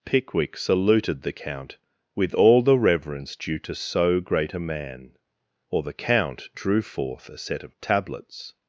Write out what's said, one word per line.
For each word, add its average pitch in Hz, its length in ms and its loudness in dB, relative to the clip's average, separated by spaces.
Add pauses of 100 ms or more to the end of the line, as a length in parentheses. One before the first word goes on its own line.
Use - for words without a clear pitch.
Pickwick 127 520 0
saluted 95 640 2
the 76 100 -4
count 69 460 -10 (380)
with 95 180 0
all 113 280 8
the 131 160 4
reverence 76 580 0
due 78 240 -6
to - 140 -10
so 90 460 0
great 82 340 -2
a 90 60 -6
man, 71 520 -8 (580)
or 85 140 0
the 73 100 -8
count 87 600 -2
drew 104 280 0
forth 65 480 -8
a - 80 -16
set - 240 -6
of - 180 -18
tablets. - 720 -4 (140)